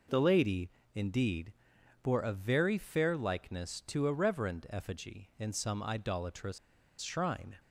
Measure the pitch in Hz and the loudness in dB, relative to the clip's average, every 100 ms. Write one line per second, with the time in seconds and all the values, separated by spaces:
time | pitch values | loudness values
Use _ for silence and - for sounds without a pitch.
0 | - 131 156 190 117 92 87 _ _ 107 | 2 4 6 6 6 0 -4 _ _ -4
1 | 101 113 120 82 82 - _ _ - _ | 0 2 2 0 -6 -14 _ _ -20 _
2 | 135 123 110 98 101 135 180 214 - 160 | 0 2 2 -2 2 2 4 0 0 2
3 | 160 165 107 90 - 90 87 - - 147 | 2 2 0 0 -2 -6 -6 -8 -4 0
4 | 143 143 202 170 101 85 - 101 - 87 | 2 2 0 2 -2 -4 -6 -6 -6 -8
5 | - - 95 - 107 101 110 104 104 110 | -10 -14 -16 -6 -4 -2 -2 -2 -2 -4
6 | 104 90 87 - 98 - _ _ _ - | -2 -2 -2 -6 -8 -8 _ _ _ -12
7 | - - 175 117 95 98 _ | -6 -2 -2 -2 -8 -16 _